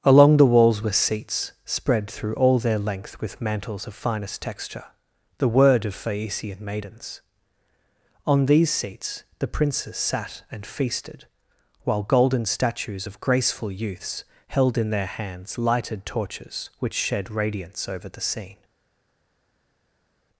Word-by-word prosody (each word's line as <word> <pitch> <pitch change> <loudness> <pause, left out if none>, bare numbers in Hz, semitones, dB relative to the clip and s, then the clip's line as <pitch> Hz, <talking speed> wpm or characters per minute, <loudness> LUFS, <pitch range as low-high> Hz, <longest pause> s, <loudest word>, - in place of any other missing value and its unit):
Along 145 +2 +10
the 145 -2 +9
walls 115 -3 +6
were 110 -2 -2
seats 110 +2 +1
spread 110 -6 0
through 110 0 -5
all 130 +2 +5
their 115 -3 0
length 100 -1 -6
with 110 +2 -7
mantles 105 -2 -4
of 115 - -10
finest 105 -1 -4
texture, - - -8 0.5
the - - +2
word 130 -1 +6
of 105 -3 -4
Phaeacian 105 -2 -5
maidens. 105 -1 -8 1.1
On 140 -2 +4
these 150 +2 +5
seats 100 -1 -4 0.2
the - - -1
princes 145 -3 -1
sat - - -2
and 100 - -10
feasted, 125 +1 -5 0.6
while 105 - 0
golden 125 +1 +3
statues 105 -3 -2
of 105 0 -12
graceful 125 -5 +1
youths 100 -1 -6 0.2
held 130 -3 +2
in 110 -2 0
their 100 -3 -1
hands 95 -1 -8
lighted 115 -3 -1
torches - - -6
which - - -4
shed 100 0 -1
radiance 105 -4 -4
over - - -7
the - - -16
scene. 100 -2 -4
110 Hz, 135 wpm, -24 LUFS, 100-125 Hz, 1.1 s, Along